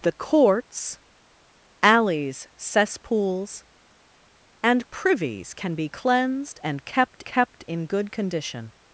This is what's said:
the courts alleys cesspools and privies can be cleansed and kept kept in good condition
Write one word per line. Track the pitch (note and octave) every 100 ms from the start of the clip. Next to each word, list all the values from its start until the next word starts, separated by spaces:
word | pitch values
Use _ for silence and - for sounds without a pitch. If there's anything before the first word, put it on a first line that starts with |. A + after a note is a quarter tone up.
the | E3+
courts | - - D#4 A#3+ G3 - - - - _ _ _ _ _ _ _ _
alleys | G3+ A3+ G#3+ D#3 C#3 C3 - _
cesspools | - G#3+ G#3 - - A3 G3 F#3 G3+ - _ _ _ _ _ _ _ _ _ _
and | A3+ B3 -
privies | - F#4 C#4+ D3 G2+ F2
can | - F#3
be | D#3+ D#3
cleansed | - B3+ B3 B3+ C4 C#4+ -
and | D3+ C#3 -
kept | - - _ -
kept | B3+ B3 _ -
in | E3 D#3+
good | G3 G#3
condition | - G3 E3+ - B2 A2+ _ _